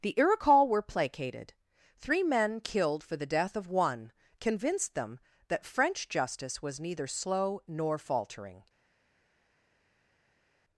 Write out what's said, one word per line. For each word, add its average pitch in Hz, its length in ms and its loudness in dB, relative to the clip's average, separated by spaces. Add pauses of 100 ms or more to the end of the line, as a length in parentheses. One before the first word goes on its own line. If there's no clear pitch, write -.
The 208 160 -4
Iroquois 294 460 6
were 214 180 2
placated; 139 720 -4 (420)
three 339 280 0
men 226 360 2
killed 156 440 0
for 165 140 -6
the 143 100 -6
death 156 320 0
of 185 100 -6
one 143 460 0 (260)
convinced 233 540 -2
them 117 260 -6 (300)
that - 160 -2
French 330 420 0
justice - 540 -4
was 143 180 -8
neither 160 260 -6
slow 190 640 -2
nor 156 300 -2
faltering. 101 640 -6 (2250)